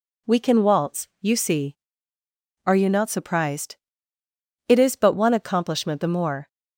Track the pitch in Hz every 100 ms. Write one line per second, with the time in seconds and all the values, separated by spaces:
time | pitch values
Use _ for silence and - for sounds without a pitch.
0 | _ _ - 233 247 233 202 190 147 -
1 | - _ 202 226 - 156 143 - _ _
2 | _ _ _ _ _ _ - 190 196 196
3 | 220 196 - 170 151 147 - - _ _
4 | _ _ _ _ _ _ - 240 262 -
5 | 208 180 226 233 - 185 175 156 - 147
6 | 170 175 170 139 139 _ _